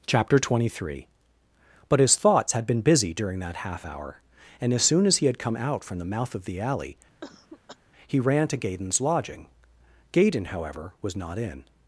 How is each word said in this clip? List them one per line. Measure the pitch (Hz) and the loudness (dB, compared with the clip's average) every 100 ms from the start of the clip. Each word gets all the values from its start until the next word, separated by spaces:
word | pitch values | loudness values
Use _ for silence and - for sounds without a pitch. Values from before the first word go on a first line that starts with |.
| - | 2
CHAPTER | 123 113 139 | 0 4 4
twenty | - 120 117 - | 4 0 0 -4
three | 85 69 - _ _ _ _ _ _ _ _ | -8 -10 -14 _ _ _ _ _ _ _ _
But | 135 | 4
his | 135 | 6
thoughts | - 208 175 - | 6 6 4 2
had | 117 | -2
been | 110 117 | 0 2
busy | 107 160 95 | 4 4 2
during | 82 101 92 | -4 -4 -4
that | 87 85 | -8 -8
half | 98 87 | -8 -8
hour, | 80 73 73 - _ _ - - | -10 -10 -12 -14 _ _ -20 -4
and | 123 | 0
as | 123 | 2
soon | - 165 | 4 4
as | 196 185 | 4 4
he | |
had | 143 123 | 2 0
come | 123 113 | -4 -2
out | 117 98 | -4 -4
from | - 90 | -6 -8
the | 87 | -6
mouth | 107 127 | -4 -4
of | 104 | -6
the | 92 90 | -8 -6
alley, | 117 123 69 - _ _ - - _ 302 - - _ _ - | -4 -4 -8 -14 _ _ -20 -20 _ -20 -20 -20 _ _ -4
he | 139 | 0
ran | 123 143 156 | 2 2 0
to | 131 | -2
Gaydon's | 107 92 95 - | -6 -6 -4 -2
lodging. | 135 165 - 73 - _ _ _ _ _ _ | 0 -2 -4 -14 -18 _ _ _ _ _ _
Gaydon, | 170 214 120 87 | 4 4 2 -4
however, | 92 78 76 82 _ | -6 -6 -10 -14 _
was | 104 92 | -8 -6
not | 82 92 | -8 -6
in. | 113 67 - _ | -6 -8 -18 _